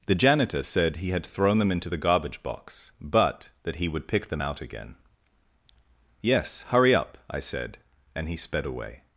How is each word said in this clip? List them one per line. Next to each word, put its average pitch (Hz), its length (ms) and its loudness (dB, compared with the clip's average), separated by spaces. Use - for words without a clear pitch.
The 98 80 4
janitor 123 480 2
said 82 340 2
he 90 140 -4
had 87 140 -2
thrown 101 340 2
them 101 120 2
into 87 180 -2
the 82 100 -4
garbage 85 440 0
box, - 580 -10
but 76 500 0
that 78 120 -6
he 87 120 -2
would 76 200 -4
pick - 200 -2
them 76 140 -4
out 73 220 -6
again. 55 320 -12
"Yes, - 480 0
hurry 127 240 6
up," - 240 0
I 73 100 -4
said, 60 380 -4
and 80 140 -4
he 82 80 -4
sped 76 300 -2
away. 58 360 -8